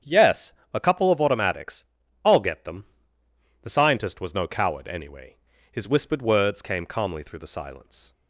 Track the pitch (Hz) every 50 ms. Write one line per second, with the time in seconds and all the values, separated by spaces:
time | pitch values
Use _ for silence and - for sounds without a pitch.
0 | _ 139 156 202 214 113 85 - - - _ _ _ _ - 107 - 175 180 -
1 | 196 185 180 143 151 143 131 110 104 92 80 71 - - - - _ _ _ _
2 | _ _ _ _ _ 214 220 220 196 185 78 _ _ 85 82 95 98 _ _ _
3 | _ _ _ _ _ _ _ _ _ _ _ _ _ - - 143 147 151 139 110
4 | - 92 - - 95 87 85 98 87 - - - 104 92 76 69 71 - 90 85
5 | 73 71 71 67 65 67 _ _ _ _ _ _ _ _ _ 120 98 101 139 147
6 | - - 156 139 127 110 107 101 101 101 101 - - - 98 87 87 - - 113
7 | 107 95 85 78 73 - - 78 73 76 - 90 71 71 65 65 - _ - -
8 | - - _ _ _